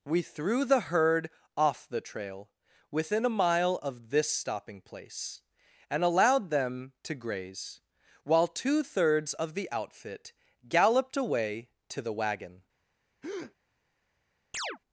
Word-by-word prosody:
We 170 +4 +1
threw 215 - -1
the 270 -1 +6
herd 160 -2 +3 0.3
off 150 -1 +2
the - - -4
trail, 100 0 -10 0.4
within 160 +9 0
a 240 -3 +1
mile 180 0 +4
of 120 -5 -7
this 150 +3 +3
stopping 100 -1 -3
place, - - -9 0.5
and - - 0
allowed 190 +5 +5
them 130 -2 -2
to - - -4
graze, 95 -8 -7 0.4
while 165 +3 +5
two 270 - +1
thirds 155 - +2
of 160 -1 -5
the 200 - -4
outfit 460 +1 -8 0.4
galloped 260 +4 +4
away 115 - -1 0.2
to 140 - -6
the 115 -3 -4
wagon. 105 -4 -4
155 Hz, 120 wpm, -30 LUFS, 120-195 Hz, 0.5 s, the